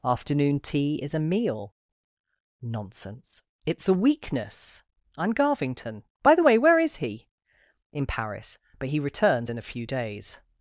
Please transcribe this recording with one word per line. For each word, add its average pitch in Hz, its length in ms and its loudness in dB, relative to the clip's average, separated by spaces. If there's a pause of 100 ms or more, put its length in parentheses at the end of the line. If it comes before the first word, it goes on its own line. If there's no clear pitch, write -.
"Afternoon 143 560 2
tea 147 360 0
is 147 180 -4
a 160 60 0
meal." 156 520 -2 (880)
"Nonsense. 110 840 -6 (220)
It's - 220 0
a 190 60 4
weakness. 185 880 -2 (360)
I'm 190 160 -2
Garvington. 131 720 -2 (200)
By 294 120 10
the 349 80 4
way, 262 160 6
where 330 220 6
is 330 180 0
he?" 110 280 -6 (680)
"In 143 140 -2
Paris, 107 520 -6 (220)
but 135 100 -6
he 151 100 0
returns 139 520 2
in 120 80 -4
a - 60 -8
few 120 240 -8
days." 110 520 -6 (220)